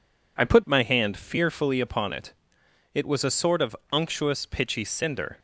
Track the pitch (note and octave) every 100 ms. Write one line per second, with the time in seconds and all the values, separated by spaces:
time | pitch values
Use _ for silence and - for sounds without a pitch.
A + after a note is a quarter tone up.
0 | _ _ _ - B2 A#3 G3 C3+ A2+ B2
1 | G#2 G2 - D#3+ E3+ - C#3+ B2+ A#2+ A#2+
2 | G2+ C2+ - _ _ _ _ _ _ C#3+
3 | C3+ C#3+ C#3 - F3 E3+ B2+ - _ D3
4 | D#3+ - D3 C#3 - - B2 - G2+ -
5 | D#3+ C3+ D2+ -